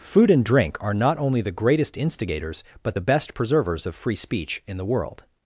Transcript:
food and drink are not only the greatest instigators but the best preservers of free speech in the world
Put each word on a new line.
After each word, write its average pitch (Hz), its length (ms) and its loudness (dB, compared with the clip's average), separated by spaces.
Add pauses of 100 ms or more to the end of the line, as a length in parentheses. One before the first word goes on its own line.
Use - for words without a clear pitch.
food 214 280 4
and 147 140 6
drink 107 380 2
are 104 120 -4
not 123 260 0
only 131 220 0
the 98 100 -4
greatest 135 440 0
instigators 80 680 -4 (200)
but - 140 -4
the 98 60 -2
best 127 360 0
preservers 110 520 0
of 87 80 -6
free 113 200 -4
speech - 520 -4
in 95 100 -10
the 92 80 -6
world 104 400 -4 (200)